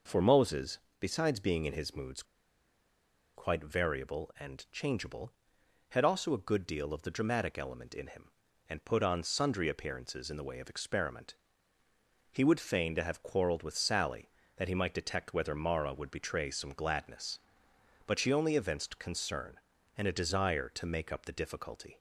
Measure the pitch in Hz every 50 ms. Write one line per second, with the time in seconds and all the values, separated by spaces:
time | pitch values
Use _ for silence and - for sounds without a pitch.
0 | _ - - 98 87 113 139 139 123 - 80 69 65 - - - _ _ _ _
1 | - 92 - - 160 160 135 104 95 101 87 82 78 73 67 78 73 - - 76
2 | 69 65 65 - - _ _ _ _ _ _ _ _ _ _ _ _ _ _ _
3 | _ _ _ _ _ _ _ - - - 87 80 76 76 - 90 87 82 73 67
4 | 67 - 73 76 80 - - - 147 139 135 131 - _ - - - 147 131 113
5 | - 123 - 113 - - _ _ _ _ _ _ _ _ _ _ _ _ - 127
6 | 131 160 190 185 - 165 139 104 - - 107 104 90 - 85 73 73 73 78 76
7 | - 92 82 - 110 110 120 117 107 85 - - 69 65 62 62 - - - -
8 | 69 69 - - - - _ _ _ _ _ _ _ - 80 78 _ - 113 110
9 | 107 92 87 85 82 - - - 143 147 117 98 85 76 71 - - 76 65 64
10 | 64 - - 64 64 - 76 73 71 67 64 64 64 - - - - - - 101
11 | 85 69 62 60 - - - _ _ _ _ _ _ _ _ _ _ _ _ _
12 | _ _ _ _ _ _ _ - 131 151 165 151 - - - 92 85 82 80 82
13 | 82 82 82 - - - - 95 90 87 85 80 - 78 - - - - 113 101
14 | 85 69 62 55 - _ _ _ _ _ _ - 92 87 92 92 92 85 - 92
15 | - - - 92 - - - 85 78 - 76 76 78 82 85 80 76 71 69 71
16 | 73 71 - 76 - - - 85 76 69 - - - 71 69 - 78 80 78 71
17 | - - 60 - - - - - _ _ _ _ _ _ _ _ _ _ - _
18 | - - 104 - - 123 139 147 160 160 151 147 101 90 78 73 - - - _
19 | - 90 85 - - - - 69 - - - - _ _ _ _ _ _ _ -
20 | 104 98 85 - 87 82 95 95 98 92 82 71 64 60 _ - - 85 82 80
21 | 78 - 82 - - - 71 - 80 - - - - - 58 - - 82 - -